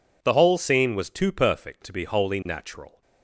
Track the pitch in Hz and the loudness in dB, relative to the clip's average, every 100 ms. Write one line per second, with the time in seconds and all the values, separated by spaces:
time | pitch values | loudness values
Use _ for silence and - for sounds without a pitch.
0 | _ _ - 120 175 180 - 131 127 101 | _ _ 0 4 4 2 0 2 2 -2
1 | 90 - 190 185 120 87 73 - - 92 | -6 -2 -2 2 0 0 -8 -18 -12 -10
2 | 82 107 98 98 90 82 - - 69 _ | -2 -2 0 -2 -4 -8 -10 -18 -20 _
3 | _ _ | _ _